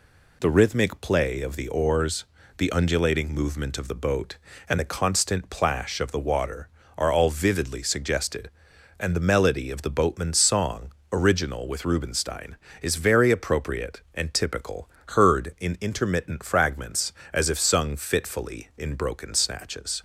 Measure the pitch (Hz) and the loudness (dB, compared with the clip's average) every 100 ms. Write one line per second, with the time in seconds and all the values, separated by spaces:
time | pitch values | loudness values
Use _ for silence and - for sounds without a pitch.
0 | _ _ _ _ 87 85 110 120 101 - | _ _ _ _ 4 6 6 4 0 -2
1 | - 92 67 67 73 71 65 78 78 80 | 0 2 2 -2 -6 -6 -4 0 2 2
2 | 80 - - _ - - - 87 85 85 | 0 -2 -10 _ -20 -4 0 2 2 4
3 | 82 80 76 73 73 73 71 69 67 58 | 2 2 -2 -2 -2 -2 -6 -8 -10 -6
4 | 73 67 - - - - - 82 76 - | -2 -2 -4 -16 -20 -20 -4 -2 -2 -2
5 | 95 98 - 92 - - 80 67 - - | 0 0 0 -4 -4 0 0 0 -6 -6
6 | 67 73 69 71 65 - - _ _ - | -4 -4 0 0 -2 -8 -14 _ _ -2
7 | 80 85 82 76 95 90 65 64 - 73 | 2 4 4 4 0 2 -2 -6 -4 -4
8 | 69 69 - - 53 _ _ - - - | -2 -2 -4 -8 -12 _ _ -20 -20 -6
9 | 95 87 87 101 95 69 65 73 - 73 | -2 2 4 6 4 2 -6 -6 -4 0
10 | 82 - 82 80 - 104 78 55 65 - | 0 0 -2 2 2 2 0 -4 -14 -20
11 | _ 92 92 92 78 60 64 69 85 82 | _ 4 4 4 0 -6 -6 -4 0 0
12 | 69 - - - - - - - - 80 | 0 -6 -6 -8 -14 -18 -20 -10 -4 0
13 | 92 113 123 113 - 76 69 64 58 - | 4 6 6 2 0 -2 0 -6 -6 -12
14 | _ - 80 - - 58 - 50 - _ | _ -8 -4 -2 -2 -4 -8 -12 -14 _
15 | - - 98 69 67 - 90 87 104 - | -2 6 6 6 -2 -6 -6 -4 -6 -2
16 | 110 87 - 80 - 90 78 69 58 53 | 0 0 -2 -10 0 2 2 -2 -6 -6
17 | - - - - 80 76 - 87 78 71 | -6 -8 -4 -2 0 0 2 2 0 -6
18 | - 87 - - - 57 - - 76 67 | -2 -2 -2 -8 -8 -12 -16 -10 -8 -4
19 | 69 60 - - - - - - - - | -4 -6 -4 -2 -2 -4 -12 -12 -8 -6